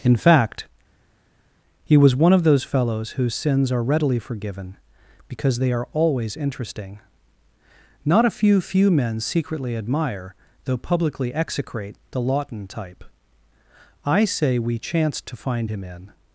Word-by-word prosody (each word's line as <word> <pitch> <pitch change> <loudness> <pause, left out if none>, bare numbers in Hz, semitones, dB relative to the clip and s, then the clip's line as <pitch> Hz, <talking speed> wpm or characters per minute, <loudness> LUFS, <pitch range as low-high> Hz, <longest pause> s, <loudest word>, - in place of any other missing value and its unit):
In 125 -1 +6
fact, 135 -3 +4 1.2
he 150 - +5
was 140 -3 +8
one 165 +7 +5
of 185 -3 +5
those 145 -4 +4
fellows 115 -4 -2
whose 125 -4 -2
sins 135 -3 0
are 120 -1 0
readily 140 -1 +1
forgiven 100 -5 -9 0.5
because 125 +1 -1
they 130 -1 0
are 120 0 -3
always 135 -9 0
interesting. 110 -8 -7 1.1
Not 205 +10 +5
a 240 - +4
few 205 -2 +3
few 190 +2 +2
men 120 -9 +1
secretly 135 0 -3
admire 110 - -4 0.3
though 130 -1 -1
publicly 150 -5 -2
execrate 130 -9 -5 0.2
the 130 - -3
Lawton 125 -6 -3
type. 95 -3 -12 1.0
I 185 +9 +3
say 145 - 0
we 120 0 -2
chanced 155 +5 -2
to 125 - -10
find 120 -2 -4
him 105 -2 -6
in. 90 +1 -14
125 Hz, 145 wpm, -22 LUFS, 110-150 Hz, 1.2 s, was